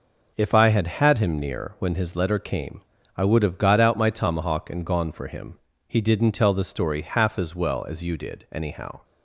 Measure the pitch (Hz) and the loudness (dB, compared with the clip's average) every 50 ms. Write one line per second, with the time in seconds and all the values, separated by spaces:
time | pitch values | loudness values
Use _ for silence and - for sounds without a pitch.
0 | _ _ _ _ _ _ _ - 104 - - 110 110 113 107 104 87 85 - - | _ _ _ _ _ _ _ -2 0 4 6 6 6 6 4 2 0 -2 -2 2
1 | 147 147 147 110 110 87 78 73 71 69 65 53 52 - - _ 92 90 85 90 | 4 4 4 4 2 0 0 -2 -2 -4 -4 -6 -8 -10 -8 _ -4 -2 -2 -2
2 | 92 85 - 85 90 95 104 98 - - - 82 69 65 - 85 _ _ _ _ | -4 -4 -2 -2 0 0 0 -2 -2 -4 -4 -4 -4 -6 -12 -16 _ _ _ _
3 | _ _ _ - 95 98 110 117 104 92 90 - 104 98 104 107 113 113 117 107 | _ _ _ -2 2 4 4 4 4 2 0 2 2 4 6 6 4 4 4 2
4 | 110 110 - - 110 87 82 80 80 87 78 78 - - - 87 85 85 90 87 | 0 -2 0 0 -2 -2 -2 -2 -2 -2 -4 -4 -4 -6 -8 -8 -2 -2 0 0
5 | 85 80 - - 69 - - - 50 - - _ _ _ _ _ _ _ - 117 | 0 -2 -6 -8 -10 -8 -8 -10 -12 -12 -16 _ _ _ _ _ _ _ -2 0
6 | 101 107 113 101 117 113 101 - 113 101 98 95 92 - - - 92 78 76 76 | 2 2 2 4 4 2 2 4 2 4 4 2 -2 -4 -2 -2 -2 0 0 -2
7 | 78 - - 120 110 107 - - 90 78 82 87 87 76 67 60 50 - 80 80 | -4 -2 0 0 0 0 0 -4 -6 -4 -4 -2 -2 -2 -2 -2 -4 -6 -8 -6
8 | 87 85 85 71 - 50 50 - - _ - 78 80 76 - - - 50 - - | -4 -6 -6 -6 -6 -10 -10 -12 -16 _ -8 -8 -6 -6 -8 -10 -12 -12 -12 -16
9 | _ _ _ _ | _ _ _ _